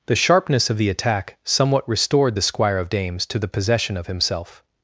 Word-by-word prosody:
The - - +1
sharpness 170 -10 +3
of 115 - -2
the 105 -2 +1
attack 100 +1 -3
somewhat 135 0 +2
restored 125 +3 +2
the 100 - -4
Squire 100 +2 +1
of 90 -1 -5
Dames 90 -3 -3
to 120 - -4
the 110 -1 -4
possession 105 0 -1
of 85 - -10
himself. 90 -2 -3
105 Hz, 200 wpm, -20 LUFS, 95-120 Hz, -, sharpness